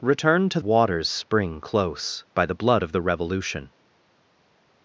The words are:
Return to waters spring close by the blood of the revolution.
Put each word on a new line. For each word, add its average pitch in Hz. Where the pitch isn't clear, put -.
Return 156
to 175
waters 101
spring 90
close -
by 90
the 87
blood 107
of 82
the 90
revolution. 85